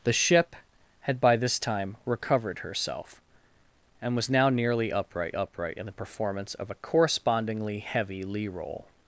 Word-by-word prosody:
The 120 Hz, -, +3 dB
ship 170 Hz, +6 st, +6 dB, 0.5 s
had 130 Hz, -2 st, -2 dB
by 120 Hz, -2 st, +7 dB
this 125 Hz, +1 st, +2 dB
time 100 Hz, -3 st, -3 dB
recovered 120 Hz, 0 st, 0 dB
herself, -, -, -4 dB, 0.8 s
and 120 Hz, 0 st, -2 dB
was 120 Hz, +1 st, 0 dB
now 135 Hz, 0 st, +6 dB
nearly 120 Hz, -3 st, +1 dB
upright -, -, -3 dB
upright -, -, -5 dB
in -, -, -8 dB
the -, -, -10 dB
performance 100 Hz, -1 st, -5 dB
of 100 Hz, -, -9 dB
a 100 Hz, -, -8 dB
correspondingly 110 Hz, -9 st, +1 dB
heavy 95 Hz, -4 st, -3 dB
lee 105 Hz, +1 st, -4 dB
roll. 90 Hz, -, -10 dB
115 Hz, 150 wpm, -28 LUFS, 105-125 Hz, 0.8 s, by